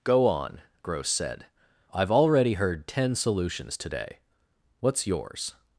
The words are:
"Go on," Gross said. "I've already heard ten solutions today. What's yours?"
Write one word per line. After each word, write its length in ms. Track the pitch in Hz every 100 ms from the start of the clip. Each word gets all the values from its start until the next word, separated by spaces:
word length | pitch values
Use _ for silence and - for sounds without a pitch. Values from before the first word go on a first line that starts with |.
"Go 220 | - 127
on," 360 | 123 78 65 - - _
Gross 280 | - 78 67
said. 360 | - 71 58 - _ _ _ _
"I've 180 | 92 95
already 440 | 117 160 147 123
heard 320 | 92 98 82 -
ten 280 | - 131
solutions 600 | 120 120 101 87 - 60 -
today. 420 | - 65 50 - _ _ _ _ _ _
What's 260 | 123 135 101
yours?" 480 | 82 52 - - - _